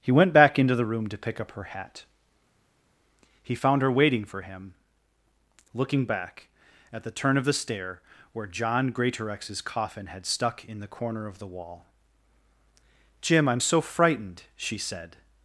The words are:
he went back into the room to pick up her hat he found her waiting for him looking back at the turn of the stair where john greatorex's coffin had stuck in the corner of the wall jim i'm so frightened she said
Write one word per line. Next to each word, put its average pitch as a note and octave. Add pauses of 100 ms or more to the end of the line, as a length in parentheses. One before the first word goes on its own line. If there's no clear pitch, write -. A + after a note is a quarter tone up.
he -
went E3
back D3
into B2+
the A#2+
room A2
to G#2
pick -
up G#2+
her G2
hat - (1400)
he B2
found C3+
her C3+
waiting B2+
for F#2+
him F#2+ (1000)
looking C3+
back G2 (440)
at A2
the A2
turn C#3
of B2+
the C#3+
stair F#2 (320)
where A2
john A#2
greatorex's A2
coffin G#2
had F#2+
stuck -
in G#2+
the G#2
corner A2
of F#2+
the G#2
wall F2+ (1300)
jim D#3+
i'm B2
so D#3
frightened A#2 (120)
she -
said E2+ (260)